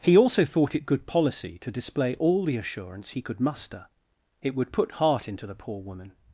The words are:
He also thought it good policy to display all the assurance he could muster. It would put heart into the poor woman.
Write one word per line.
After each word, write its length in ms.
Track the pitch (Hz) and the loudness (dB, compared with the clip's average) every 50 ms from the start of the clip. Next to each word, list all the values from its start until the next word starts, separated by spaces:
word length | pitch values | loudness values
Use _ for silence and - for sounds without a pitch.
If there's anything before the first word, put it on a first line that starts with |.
He 160 | - 175 175 | 6 8 8
also 280 | 196 247 254 - - 165 | 8 8 6 4 2 2
thought 280 | - - 165 147 135 - | 2 4 2 2 2 0
it 140 | 147 - | -6 0
good 200 | - 143 135 - | 0 -2 -2 -2
policy 520 | - - 170 160 135 - - - 90 85 90 | -2 0 2 2 2 0 -4 -10 -12 -12 -10
to 120 | - 120 | -12 -8
display 440 | 104 123 - - _ 151 131 123 127 | -8 -6 -8 -4 _ -2 -2 -2 -2
all 320 | - 156 165 180 196 190 | 0 2 2 2 2 0
the 100 | 160 127 | 0 -2
assurance 540 | 113 101 - - 107 95 90 92 95 104 - | -2 -4 -6 -10 -10 -12 -12 -14 -14 -14 -10
he 120 | - 131 | -10 -10
could 180 | - - 110 101 | -8 -8 -4 -2
muster. 460 | 123 147 143 - - - - - - _ _ _ _ _ _ _ _ _ _ _ | -2 -2 -2 -6 -12 -12 -14 -16 -18 _ _ _ _ _ _ _ _ _ _ _
It 140 | - 135 131 | -6 -4 -2
would 160 | 131 123 - | -2 -4 -2
put 200 | - - 202 - | 0 -2 -2 -2
heart 360 | - - 156 160 143 117 - 113 | 0 2 2 4 4 2 -2 -8
into 180 | 101 - - | -10 -10 -10
the 80 | 101 98 | -12 -14
poor 280 | - - - 107 98 | -12 -10 -10 -10 -8
woman. 320 | 95 98 95 90 92 98 _ _ _ _ | -10 -12 -12 -14 -16 -18 _ _ _ _